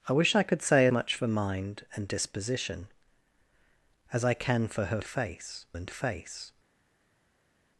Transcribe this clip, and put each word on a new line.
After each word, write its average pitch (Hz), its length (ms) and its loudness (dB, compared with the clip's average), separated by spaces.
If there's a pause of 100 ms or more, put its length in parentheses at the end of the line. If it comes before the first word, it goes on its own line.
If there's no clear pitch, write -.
I 131 60 2
wish 156 220 4
I 208 60 6
could 175 220 0
say 135 280 8
much - 240 0
for 123 120 -2
mind 101 680 -2
and 104 120 -4
disposition 101 800 -4 (1200)
as 117 100 0
I 123 120 2
can 117 320 0
for 104 200 -2
her 104 160 -2
face - 720 -8
and 87 160 -8
face. - 640 -8 (1300)